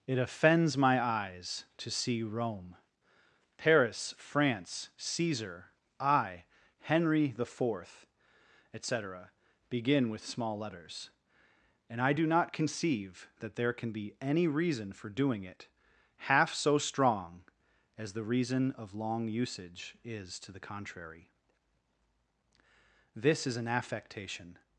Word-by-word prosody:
It 130 -1 0
offends 155 +3 +5
my 130 -2 +6
eyes 100 -6 -3
to - - -8
see 120 -2 0
rome, 110 -5 -5 0.8
paris, - - +4
france, 135 -11 -1
Caesar, 110 - -2 0.3
I 115 -11 +2 0.3
henry 155 -3 +3
the 120 - -1
fourth, - - -5 0.7
et 110 - -13
cetera, 100 -7 -5 0.4
begin 125 +1 +2
with 110 0 -8
small 110 -3 -4
letters; 90 -7 -10 0.8
and 115 +1 -6
I 130 +2 +5
do 160 +2 +2
not 165 +2 +3
conceive 145 - -2
that 110 -4 -10
there 120 0 0
can 115 -1 -6
be 105 -1 -8
any 155 +6 +3
reason 145 - -1
for 110 - -12
doing 125 -3 0
it, 90 - -17 0.5
half - - +5
so 145 0 +4
strong 105 -12 +1 0.6
as 110 -3 -9
the 115 0 -5
reason 125 +3 +1
of 110 -4 -13
long 110 +1 -3
usage 105 -6 -6
is 105 -6 -10
to 100 - -15
the 95 - -17
contrary. 90 -5 -12 1.9
This 150 +6 +2
is 125 -3 -2
an 115 -1 -5
affectation 110 -6 -5
115 Hz, 125 wpm, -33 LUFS, 100-135 Hz, 1.9 s, my